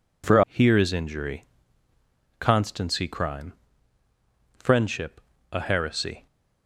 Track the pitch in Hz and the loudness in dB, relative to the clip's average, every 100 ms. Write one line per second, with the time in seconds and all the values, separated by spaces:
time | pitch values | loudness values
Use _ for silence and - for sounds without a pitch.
0 | _ _ - 110 98 - 120 107 90 90 | _ _ 2 4 4 4 4 4 2 -2
1 | 80 76 71 69 _ _ _ _ _ _ | -6 -6 -8 -10 _ _ _ _ _ _
2 | _ _ _ _ - 110 104 - 90 - | _ _ _ _ 2 2 0 -6 -6 -4
3 | 90 - 82 71 78 - _ _ _ _ | -6 -4 -6 -6 -14 -18 _ _ _ _
4 | _ _ _ _ _ _ - 123 107 - | _ _ _ _ _ _ 2 2 2 -4
5 | 80 _ _ _ _ 90 - 95 78 - | -10 _ _ _ _ -8 -2 -2 -2 -6
6 | 80 78 _ _ _ _ | -10 -12 _ _ _ _